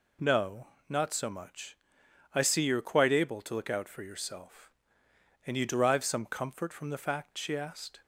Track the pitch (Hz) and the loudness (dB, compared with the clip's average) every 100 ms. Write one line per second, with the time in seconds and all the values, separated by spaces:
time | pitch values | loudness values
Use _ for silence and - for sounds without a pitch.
0 | _ _ 143 123 98 104 - _ _ 143 | _ _ 4 4 2 -8 -18 _ _ -2
1 | 151 - 117 95 87 - - - _ _ | 0 -2 -4 -8 -14 -14 -16 -16 _ _
2 | _ _ _ 139 139 - 143 120 - 151 | _ _ _ 2 4 4 2 2 4 4
3 | 135 143 160 107 - 110 - 101 98 - | 6 4 2 -4 -6 -6 -2 -4 -4 -12
4 | 98 98 - 92 92 - - _ _ _ | -12 -8 -8 -10 -14 -20 -20 _ _ _
5 | _ _ _ _ - 127 120 123 123 139 | _ _ _ _ -6 -2 0 4 4 4
6 | - 120 110 - 131 - 165 - 147 143 | 2 -4 -4 -6 -6 -6 -8 -6 -8 -6
7 | - 143 - - - 147 147 - - - | -4 -4 -6 -10 -6 -4 -6 -12 -14 -16